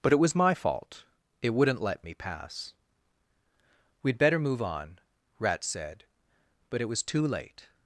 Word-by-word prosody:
"But - - +5
it 145 - +8
was 165 0 +5
my 180 +1 +6
fault. 165 - -4 0.4
It 120 - +1
wouldn't 130 +1 +4
let 105 -6 -3
me 85 0 -11
pass." - - -9 1.3
"We'd 130 -3 +1
better 150 +6 +6
move 135 -5 -1
on," 80 -4 -6 0.4
Rat - - 0
said. - - -5 0.6
But 120 - -2
it - - 0
was 115 -1 -1
too 155 0 0
late. 130 - -7
130 Hz, 160 wpm, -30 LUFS, 115-150 Hz, 1.3 s, it